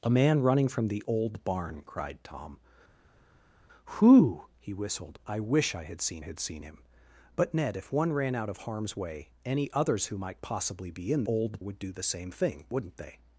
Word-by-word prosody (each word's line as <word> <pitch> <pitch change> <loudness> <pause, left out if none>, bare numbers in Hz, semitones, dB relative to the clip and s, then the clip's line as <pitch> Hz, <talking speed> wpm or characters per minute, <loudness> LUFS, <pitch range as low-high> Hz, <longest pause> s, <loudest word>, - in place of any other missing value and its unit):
"A 115 - 0
man 140 +5 +6
running 130 +1 +5
from 120 -4 -1
the 105 0 -4
old 110 -3 -2
barn!" 85 -5 -5
cried - - -9
Tom. - - -14 1.4
"Whew!" 245 +4 +9
he 100 - -10
whistled. 105 +1 -6
"I 105 0 -5
wish 140 +8 +2
I 85 - -8
had 80 +1 -12
seen 80 -3 -3
had 75 - -12
seen 75 -2 -6
him. 75 -3 -18 0.5
But, 175 -1 +1
Ned, 150 -10 -1
if 95 - -12
one 160 +4 +2
ran 135 -3 0
out 110 -3 -4
of 100 - -10
harm's 110 -2 -6
way, 75 -6 -8
any 140 +2 -1
others 140 -8 +1
who 105 - -7
might 95 -1 -9
possibly 90 -2 -5
be 90 - -4
in 145 -4 +1
old 110 -3 -2
would 100 +1 -10
do 95 -1 -8
the 95 0 -11
same 90 -1 -2
thing, - - -3
wouldn't - - -5
they?" - - -14
105 Hz, 195 wpm, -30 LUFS, 95-135 Hz, 1.4 s, Whew